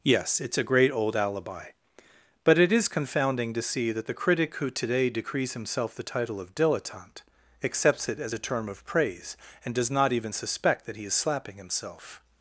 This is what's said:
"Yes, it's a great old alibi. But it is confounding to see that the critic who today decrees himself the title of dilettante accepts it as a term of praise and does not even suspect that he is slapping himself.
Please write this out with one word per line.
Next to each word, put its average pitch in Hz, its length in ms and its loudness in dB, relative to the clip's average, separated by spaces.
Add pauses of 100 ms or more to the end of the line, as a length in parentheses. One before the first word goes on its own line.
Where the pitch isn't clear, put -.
"Yes, 113 380 2
it's 131 160 -4
a 139 60 0
great 131 280 4
old 110 240 0
alibi. 98 500 -2 (800)
But 160 140 8
it 175 140 6
is 226 160 2
confounding 135 640 0
to 113 80 0
see 113 300 -2
that 110 160 -4
the 131 80 -6
critic 165 420 2
who 135 160 -2
today 127 380 0
decrees 123 440 -4
himself 113 420 -4
the - 80 -10
title 113 360 -4
of 92 160 -10
dilettante 113 680 -2 (400)
accepts - 440 2
it 113 120 -4
as 117 160 -4
a 110 60 -4
term 110 300 -4
of - 160 -10
praise 107 520 -2 (280)
and 120 100 -4
does 123 160 2
not 139 220 4
even 110 200 0
suspect - 520 0
that 101 120 -8
he 107 80 -10
is 98 100 -2
slapping 139 420 -2
himself. - 640 -10 (200)